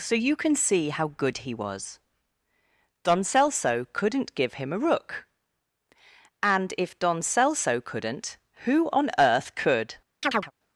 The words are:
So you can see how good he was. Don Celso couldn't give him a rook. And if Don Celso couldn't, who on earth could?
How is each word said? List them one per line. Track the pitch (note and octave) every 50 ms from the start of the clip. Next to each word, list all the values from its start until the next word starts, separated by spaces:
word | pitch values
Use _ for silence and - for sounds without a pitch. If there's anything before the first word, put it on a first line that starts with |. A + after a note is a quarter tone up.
So | - - A#3
you | A3+ A3+ C4+ D4+
can | - - D#4 G3
see | - - - G3+ F3+ D#3 D3
how | C#3+ - D#3+ D3+
good | D3 - D3 C3 B2 - -
he | B2+ A#2
was. | A2 G#2+ G2+ G2 F#2+ - - - _ _ _ _ _ _ _ _ _ _ _ _ _ _ _ _ _ _ _ _ _ _
Don | F3 F3 F#3
Celso | G3 - - C4 C#4+ D4+ - - - B2+ A#2 A#2+ B2+ _ -
couldn't | - G3 F3+ - C4+ - - _
give | - C3 A#2+ -
him | - C3+ C3+ D#3
a | G#3
rook. | C#4 E4+ - - - - - - - _ _ _ _ _ _ _ _ _ _ _ _ _ _ _ _ - - - _ - _ _
And | - G3+ G3 F#3+ F#3+ F#3 -
if | - F3+ - -
Don | _ F#3 F3 E3+ E3
Celso | E3 - - A#3 B3+ D4 D#4 - - C#3+ A#2+ B2 -
couldn't, | - - A2+ G#2+ A2 - - - - - _ _ _ _ - -
who | A#3 C#4 D#4+ E4 - -
on | C#4 D4 C4 -
earth | - C#3+ B2 A2+ C3 - - _
could? | - - D#3 C3+ A2+ A2+ - - - _ _ _ _ - C#4+ A#3+ A3 F3 C#3 _ _ _ _ _